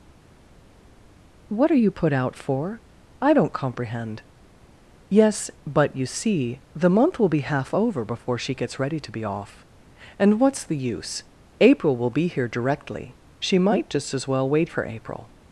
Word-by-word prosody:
What 275 +10 +2
are - - +5
you 215 -7 +5
put 165 -5 0
out 130 -1 -1
for? 160 - -5 0.4
I 295 +3 +6
don't 265 - +3
comprehend." 115 -4 -6 0.9
"Yes, 215 +1 +4 0.2
but 150 -2 +2
you 130 -1 -3
see, 135 - -2
the 175 +2 +3
month 260 - +4
will 205 -6 +4
be 155 -1 +1
half 140 +1 -3
over 220 +6 0
before 120 +1 -5
she 135 +4 -4
gets 125 +1 -7
ready 145 +4 -2
to - - -13
be 110 -1 -8
off; 100 0 -9 0.5
and 205 +2 +5
what's 270 0 +3
the 160 - -4
use? 125 -3 -6 0.4
April 220 - +6
will 120 +1 -1
be 155 +7 0
here 135 -7 -3
directly; 130 +2 -5 0.2
she 190 - +2
might 210 - +2
just 145 -1 -3
as 135 +1 -4
well 135 0 0
wait 155 +3 +2
for - - -4
April." 115 -1 -12
145 Hz, 165 wpm, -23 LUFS, 125-200 Hz, 0.9 s, I